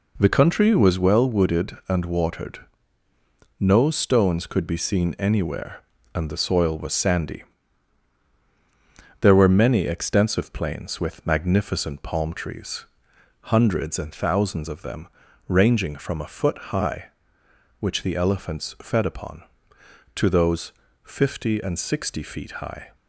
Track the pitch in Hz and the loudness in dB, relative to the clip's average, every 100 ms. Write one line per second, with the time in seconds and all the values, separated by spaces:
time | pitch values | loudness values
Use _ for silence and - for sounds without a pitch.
0 | _ - 101 - 156 - 208 202 95 90 | _ 0 2 4 2 4 2 6 4 4
1 | 92 107 131 107 90 85 - - - 92 | 2 4 2 2 2 2 -2 -8 -4 -2
2 | 87 85 82 - - - - _ _ _ | 0 -2 -2 -4 -12 -12 -20 _ _ _
3 | _ _ _ _ _ _ 95 101 147 156 | _ _ _ _ _ _ 4 4 4 -2
4 | - 123 95 85 - 98 82 85 - 95 | 0 2 2 0 -2 -4 -2 -4 -2 0
5 | 87 - 98 107 82 71 - - _ _ | 0 0 0 0 0 -6 -10 -16 _ _
6 | _ - 78 82 - 90 82 80 78 - | _ -6 -6 -4 0 2 2 -2 -6 -2
7 | 98 87 78 - - _ _ _ _ _ | 0 0 -2 -10 -14 _ _ _ _ _
8 | _ _ _ _ _ _ _ _ _ - | _ _ _ _ _ _ _ _ _ -20
9 | - _ 104 98 95 95 120 120 82 85 | -20 _ 6 8 8 6 4 2 0 -4
10 | - 104 110 - - - 78 73 85 - | 0 2 2 -2 -6 -6 -6 -6 -10 -6
11 | 82 - - 80 87 98 - 90 80 73 | -6 -4 -2 0 2 0 0 -6 -6 -8
12 | - 80 80 82 - 82 - - - _ | -6 -4 -4 -6 -10 -12 -12 -12 -14 _
13 | _ _ _ _ - 113 117 82 76 - | _ _ _ _ 0 2 4 2 -4 -6
14 | 78 - 90 92 104 82 78 76 69 64 | -8 -4 -2 0 0 -4 -8 -10 -10 -12
15 | 80 _ _ _ - 90 110 117 90 71 | -14 _ _ _ 0 4 4 4 -2 -8
16 | - 80 76 - 147 - - 98 80 - | -8 -6 -8 -2 -2 -2 -6 -4 -2 -6
17 | - _ _ _ _ _ _ _ 101 - | -14 _ _ _ _ _ _ _ -6 -4
18 | 98 85 92 101 - 78 - - - 117 | -4 0 0 -2 -6 -8 -10 -14 -4 -2
19 | 98 - - - - _ _ _ - - | -2 -6 -12 -14 -20 _ _ _ -20 -20
20 | _ - 98 87 85 82 - _ _ _ | _ -2 2 4 2 0 -4 _ _ _
21 | - - 139 - 113 107 98 87 - 151 | -20 -2 -2 -2 -4 -2 -4 -6 -4 -6
22 | - 80 73 - 71 - - - - _ | -6 -8 -10 -12 -12 -12 -12 -12 -18 _